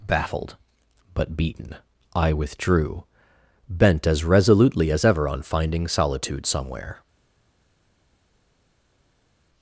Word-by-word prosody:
Baffled, - - -3 0.6
but 80 - -5
beaten, 80 0 -6 0.4
I 80 -2 +1
withdrew, 75 +2 -2 0.6
bent 85 -3 +3
as 80 -1 +1
resolutely 100 - +5
as 75 - 0
ever 80 -10 +4
on 70 -1 -6
finding 80 +1 -3
solitude 70 -4 -2
somewhere. 65 -1 -5
80 Hz, 85 wpm, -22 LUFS, 75-85 Hz, 0.6 s, resolutely